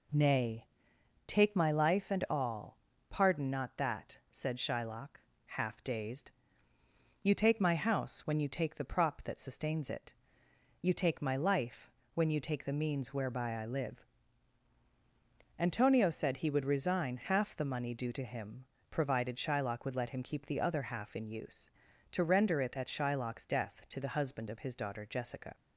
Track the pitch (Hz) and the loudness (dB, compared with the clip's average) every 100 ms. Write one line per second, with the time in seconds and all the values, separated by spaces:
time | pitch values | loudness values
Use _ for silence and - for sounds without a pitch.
0 | _ 147 147 135 120 113 - _ _ _ | _ 4 6 4 2 -4 -12 _ _ _
1 | _ _ - - 208 185 160 151 151 196 | _ _ 0 4 6 6 4 4 4 4
2 | - 190 - 147 123 107 - _ _ _ | 0 -2 0 0 0 -4 -10 _ _ _
3 | _ - 190 156 135 135 127 - 135 107 | _ 2 4 4 0 -2 -4 -2 -2 -2
4 | - - _ - 135 120 - 120 117 110 | -8 -20 _ -4 -4 -2 -2 -2 -2 -6
5 | 139 - _ _ - - 110 - - 113 | -10 -16 _ _ -10 -4 -4 -4 -4 -4
6 | 107 127 - _ _ _ _ _ _ _ | -4 -6 -10 _ _ _ _ _ _ _
7 | _ _ 196 196 220 220 185 165 220 180 | _ _ 2 6 6 6 2 2 2 0
8 | 120 - - 151 147 - 160 - 131 - | 0 -6 0 0 0 0 -2 -2 -4 0
9 | 160 - - - - - 156 160 143 - | 0 0 -8 -6 -6 -4 -2 -2 -2 -6
10 | - _ _ _ _ _ _ _ 180 180 | -8 _ _ _ _ _ _ _ 0 2
11 | 180 - 139 135 170 185 120 - - _ | 2 0 -2 0 2 0 -2 -8 -20 _
12 | _ - 160 151 - 151 - 143 156 143 | _ 0 2 0 -2 -4 -2 -2 0 -2
13 | 127 139 131 123 120 113 110 135 123 - | -2 -2 -2 -2 -2 -4 -2 -2 -4 -8
14 | - _ _ _ _ _ _ _ _ _ | -20 _ _ _ _ _ _ _ _ _
15 | _ _ _ _ - - 170 - 269 262 | _ _ _ _ -20 0 0 4 6 6
16 | 185 156 147 131 156 143 135 143 180 185 | 4 2 0 0 0 0 2 0 0 0
17 | 139 123 - 190 214 - 143 127 120 120 | -2 -4 0 0 0 -2 -2 -2 -4 -4
18 | 123 120 123 117 104 120 - _ _ - | -4 -4 -6 -6 -8 -12 -16 _ _ -2
19 | 139 127 123 123 - 143 131 117 139 127 | 2 2 0 -2 0 0 0 -2 -2 -2
20 | 123 127 127 143 - 143 131 160 123 117 | -2 -4 -4 -6 -2 0 0 0 -4 -6
21 | 104 113 110 110 - - - _ _ _ | -6 -8 -6 -8 -8 -10 -10 _ _ _
22 | _ - 165 190 208 151 127 135 127 - | _ -2 4 4 4 2 0 -2 -6 -2
23 | 143 139 117 110 - 139 107 - - - | 0 0 -2 -6 -2 -2 -2 -8 -10 -6
24 | 131 151 139 - 113 117 131 117 104 101 | -2 -2 -2 -4 -8 -6 -6 -4 -6 -6
25 | 107 127 120 - - - _ | -6 -6 -4 -8 -12 -14 _